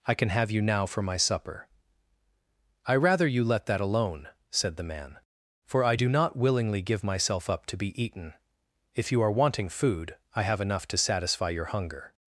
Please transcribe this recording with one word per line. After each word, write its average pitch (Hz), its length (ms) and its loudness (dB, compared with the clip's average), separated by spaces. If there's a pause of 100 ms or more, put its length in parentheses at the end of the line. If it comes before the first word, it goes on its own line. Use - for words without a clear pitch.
I 120 80 2
can 117 160 2
have 110 220 0
you 107 100 2
now 104 240 2
for 104 160 -4
my 95 160 -2
supper.' - 500 -4 (1160)
'I 131 100 2
rather 175 320 4
you 123 160 2
let 117 240 2
that 98 140 0
alone,' 98 460 0 (220)
said - 260 -2
the 87 80 -8
man, 73 360 -8 (460)
'for 131 180 2
I 120 120 4
do 123 160 2
not 156 280 2
willingly 117 440 2
give 101 220 -2
myself 95 460 -2
up 90 180 -4
to 92 100 -8
be 101 240 -4
eaten; 90 320 -8 (600)
if - 160 -2
you 120 100 4
are 107 100 4
wanting 110 380 2
food 85 460 -2 (200)
I 110 80 0
have 101 180 0
enough 98 260 -2
to 98 100 -6
satisfy 90 520 -2
your 82 160 -4
hunger. 85 480 -8 (140)